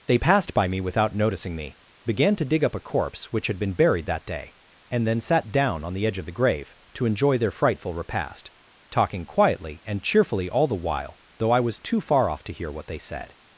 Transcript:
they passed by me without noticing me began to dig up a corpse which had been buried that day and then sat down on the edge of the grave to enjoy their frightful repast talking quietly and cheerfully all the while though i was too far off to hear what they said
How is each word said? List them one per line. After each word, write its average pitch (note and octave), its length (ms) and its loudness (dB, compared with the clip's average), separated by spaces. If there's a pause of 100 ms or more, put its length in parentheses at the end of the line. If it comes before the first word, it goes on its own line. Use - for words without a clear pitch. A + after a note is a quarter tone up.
they B2 100 4
passed F3 380 4
by F#2+ 140 4
me F#2 120 -2
without G2 360 0
noticing G2+ 400 0
me D2+ 240 -10 (260)
began C3 320 2
to - 80 -2
dig D3 180 2
up C3 120 0
a F#2+ 40 -4
corpse - 460 -4
which - 220 -4
had G2 120 -4
been G2 140 0
buried G2 320 2
that D#2+ 200 -4
day D2 300 -10 (340)
and A#2+ 160 0
then A2+ 140 2
sat C3+ 320 0
down G2+ 320 0
on F2 100 -6
the G2+ 140 0
edge G2+ 100 -2
of E2+ 80 -8
the F2 60 -10
grave F2+ 440 0 (180)
to - 120 -2
enjoy B2 320 2
their A2 140 2
frightful G#2 420 0
repast E2 580 -6 (380)
talking F#2+ 360 0
quietly F2+ 600 0
and G2+ 180 -4
cheerfully G2+ 460 2
all C#3 180 2
the B2 80 -2
while D#2 440 -4 (180)
though A2+ 140 2
i A#2+ 80 6
was A#2+ 200 0
too A3+ 220 -2
far C3 280 2
off D2+ 160 -4
to - 80 -10
hear D#2+ 180 -6
what D2+ 160 -10
they D#2 120 -8
said - 360 -8 (240)